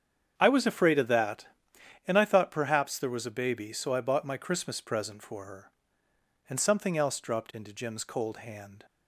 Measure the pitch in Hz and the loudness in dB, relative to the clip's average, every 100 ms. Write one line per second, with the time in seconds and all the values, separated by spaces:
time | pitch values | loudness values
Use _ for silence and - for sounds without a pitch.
0 | _ _ _ _ 196 269 233 - 170 143 | _ _ _ _ 4 6 0 4 4 4
1 | 120 117 104 110 - _ _ _ - - | 4 2 2 -6 -14 _ _ _ -20 -12
2 | - 190 208 190 - 156 139 151 139 - | 2 2 6 4 4 -2 2 2 2 -4
3 | 131 123 117 110 127 110 107 110 143 127 | -4 -4 -6 -4 -2 -2 -6 -8 -2 -2
4 | 123 143 143 135 - 180 - - - 113 | 2 0 0 -8 -4 -4 -4 -10 -4 -4
5 | 104 104 - 107 98 98 - _ _ _ | -4 -12 -14 -12 -12 -16 -18 _ _ _
6 | _ _ _ _ _ 135 - 208 196 160 | _ _ _ _ _ -2 2 2 0 0
7 | 143 - - 113 - 113 104 101 117 110 | 0 -2 -2 -4 -4 -14 -14 -10 -8 -8
8 | - 135 110 107 113 104 101 101 - _ | -8 -4 -6 -8 -14 -16 -18 -20 -20 _